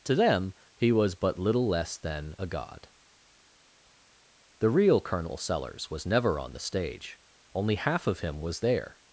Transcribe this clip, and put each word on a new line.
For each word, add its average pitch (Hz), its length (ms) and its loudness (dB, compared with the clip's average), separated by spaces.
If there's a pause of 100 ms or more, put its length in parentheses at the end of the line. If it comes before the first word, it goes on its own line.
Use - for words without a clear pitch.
To 135 100 2
them 110 380 2 (220)
he 117 160 4
was 107 240 4
but 95 220 0
little 113 300 2
less 85 300 -2
than 76 420 -8
a 95 80 -4
god. 78 400 -10 (1700)
The 110 100 4
real 156 320 6
Colonel 85 360 -4
Sellers - 520 -6
was 80 160 -8
never 101 340 2
on 64 140 -10
the 64 60 -14
stage. - 600 -6 (360)
Only 104 200 2
half 151 320 -2
of 98 120 -2
him 76 220 -4
was 82 180 -6
there. 117 400 0 (140)